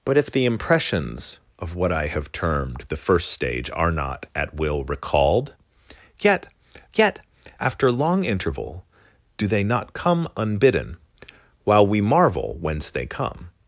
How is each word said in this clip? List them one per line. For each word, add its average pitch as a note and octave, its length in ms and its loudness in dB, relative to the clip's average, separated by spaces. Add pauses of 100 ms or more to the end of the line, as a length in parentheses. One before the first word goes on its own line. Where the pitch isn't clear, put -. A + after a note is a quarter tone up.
But C3+ 140 2
if D3 140 2
the C3 140 2
impressions A2 920 -2 (200)
of F2 160 -8
what F2+ 160 0
I D#2 160 -2
have D2 240 -6
termed C#2 580 -4
the D2 60 -4
first - 360 0
stage B1 400 -4
are E2+ 200 0
not, C#2+ 420 -6
at D2 220 -6
will, D2+ 280 -2
recalled, D2 720 0 (680)
yet G3+ 280 2 (460)
yet, G#3 260 2 (380)
after C3 320 2
long E3 340 0
interval, F2+ 600 -4 (540)
do G#2+ 80 0
they G2+ 160 2
not G#2+ 320 -2
come E3+ 420 0
unbidden, G#2+ 640 2 (680)
while G#2 220 8
we G#2 140 2
marvel G2+ 600 2
whence D#2 300 -4
they B1+ 160 -4
come? - 420 -8 (180)